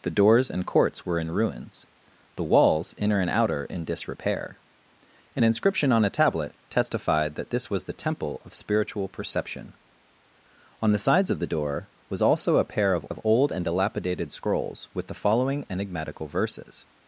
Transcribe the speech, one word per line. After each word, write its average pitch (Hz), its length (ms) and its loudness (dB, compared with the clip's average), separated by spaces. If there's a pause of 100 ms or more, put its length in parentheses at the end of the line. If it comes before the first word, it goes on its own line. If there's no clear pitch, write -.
The 90 80 -2
doors 107 380 4
and 92 160 -2
courts - 400 0
were 85 140 0
in 82 100 -2
ruins. 85 560 -4 (500)
The 90 80 -4
walls, 85 540 4
inner 104 220 0
and 92 100 0
outer, 85 360 0
in 85 200 -6
disrepair. - 720 -4 (760)
An - 80 2
inscription 131 480 2
on 113 120 4
a 104 60 2
tablet 87 460 0 (140)
testified 78 640 0
that - 160 -6
this 120 180 -2
was 98 140 -2
the - 180 -8
temple 76 420 -4
of - 120 -14
Spiritual 104 520 -2
Perception. - 680 -6 (1040)
On 110 100 4
the 104 80 4
sides 170 300 4
of 90 100 0
the 82 80 -2
door 76 420 -2 (200)
was 98 120 -2
also 151 360 4
a 101 80 2
pair 101 280 0
of 85 140 -2
of - 160 -8
old 120 280 2
and 85 140 -4
dilapidated 90 680 -2
scrolls 69 600 -4
with 92 140 -4
the 95 60 -10
following 131 560 0
enigmatical 90 580 -4
verses. - 580 -4 (220)